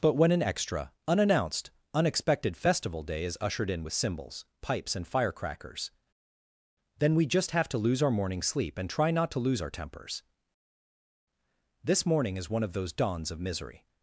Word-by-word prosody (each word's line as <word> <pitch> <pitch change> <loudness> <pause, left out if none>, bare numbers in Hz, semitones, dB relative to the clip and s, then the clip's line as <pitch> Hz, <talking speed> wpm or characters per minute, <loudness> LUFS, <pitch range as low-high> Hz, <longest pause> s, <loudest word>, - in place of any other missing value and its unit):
But 155 -4 +5
when 165 +3 +7
an 175 - +4
extra, - - -2
unannounced, 205 -4 +3 0.2
unexpected - - +2
festival 80 -1 +1
day 80 +1 -5
is 90 -1 -3
ushered 105 0 -2
in 85 -4 -3
with 80 - -8
cymbals, - - -2 0.2
pipes, - - -2
and 85 - -5
firecrackers, - - -3 1.1
then 150 +1 +4
we 165 -1 +5
just 185 +5 +2
have 165 -1 +2
to 125 - -1
lose 120 +6 +2
our 145 - +5
morning 95 -5 -1
sleep - - -1
and 95 -1 -4
try 155 - +2
not 165 0 +1
to 130 - -1
lose 130 -2 +1
our - - -6
tempers. - - -8 1.6
This 180 +3 +4
morning 145 - +2
is 90 0 -7
one 115 +1 0
of 100 -5 -3
those 95 -3 -4
dawns 85 -4 -1
of 80 +1 -9
misery. 90 -3 -6
115 Hz, 175 wpm, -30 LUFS, -, 1.6 s, when